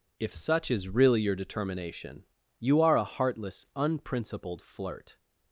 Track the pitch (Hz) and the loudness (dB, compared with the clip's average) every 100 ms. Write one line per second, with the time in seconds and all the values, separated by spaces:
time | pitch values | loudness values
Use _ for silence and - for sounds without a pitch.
0 | _ _ 107 - - 160 - 113 92 107 | _ _ -6 -6 -2 -2 0 -2 0 4
1 | 131 117 104 95 95 110 98 92 85 - | 6 6 2 -2 -4 -4 -4 -4 -8 -10
2 | 67 69 - _ _ _ 120 147 160 135 | -14 -14 -20 _ _ _ 2 4 6 4
3 | 104 - 131 113 98 - - 139 151 156 | 2 0 -2 0 -8 -10 -12 -2 -2 -2
4 | - 127 113 - 92 87 - - 95 73 | -2 -4 -4 -8 -8 -10 -12 -8 -6 -6
5 | - - _ _ _ | -14 -20 _ _ _